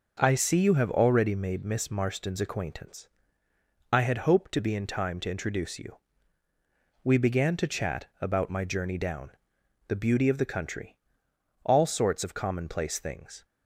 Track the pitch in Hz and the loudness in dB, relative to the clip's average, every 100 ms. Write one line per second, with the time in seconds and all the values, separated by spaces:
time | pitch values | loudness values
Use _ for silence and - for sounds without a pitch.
0 | _ - 131 131 - 170 196 156 117 - | _ 2 2 4 2 4 4 4 2 4
1 | 117 123 107 98 95 92 107 110 - 101 | 4 6 4 0 -2 -4 -4 -4 -4 -2
2 | 95 - 98 95 104 104 85 - - - | -4 -4 -8 -4 -4 -4 -6 -10 -16 -18
3 | - _ _ _ _ _ _ _ _ 123 | -20 _ _ _ _ _ _ _ _ 0
4 | 123 117 - 185 - 147 117 104 101 - | 0 0 4 4 2 -2 -2 -2 -4 -4
5 | 92 90 92 90 107 98 82 - - - | -4 -4 -6 -4 -4 -4 -6 -10 -14 -16
6 | _ _ _ _ _ _ _ _ _ _ | _ _ _ _ _ _ _ _ _ _
7 | 127 131 120 127 147 170 160 - 95 65 | 4 4 4 4 2 0 -2 -2 -2 -2
8 | - _ 98 95 - 95 92 95 90 92 | -8 _ 0 0 0 -2 -2 -2 -2 -2
9 | 90 78 67 _ _ _ _ _ - 101 | -4 -6 -12 _ _ _ _ _ -6 -2
10 | 113 120 131 135 131 - 82 - - _ | 2 4 2 2 -2 -4 -8 -10 -12 _
11 | _ _ _ _ _ _ - 131 160 - | _ _ _ _ _ _ 2 4 4 2
12 | 107 85 92 - 101 90 85 - 78 - | 0 0 -6 -4 -4 -4 -4 -4 -4 -4
13 | 82 - - - _ _ | -8 -10 -16 -20 _ _